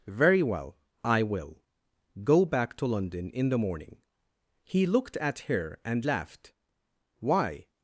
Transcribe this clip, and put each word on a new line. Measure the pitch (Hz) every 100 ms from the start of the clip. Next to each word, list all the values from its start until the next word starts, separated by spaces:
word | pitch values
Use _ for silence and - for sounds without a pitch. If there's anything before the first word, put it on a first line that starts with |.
| -
"Very | 101 156 190
well, | 139 85 69 - _ _
I | 117 113
will. | 107 98 73 - _ _ _ _ _ 98
Go | 104 160
back | 180 135 117 -
to | 131
London | 107 95 87 90
in | 127 131
the | 127
morning." | 104 82 73 - _ _ _ _ _ _
He | _ 185 185
looked | 233 254 -
at | 147 -
her | - 113 80 -
and | 113 120 127
laughed. | 117 76 - - _ _ _ _ _ _ _
"Why?" | 117 185 110 73 - _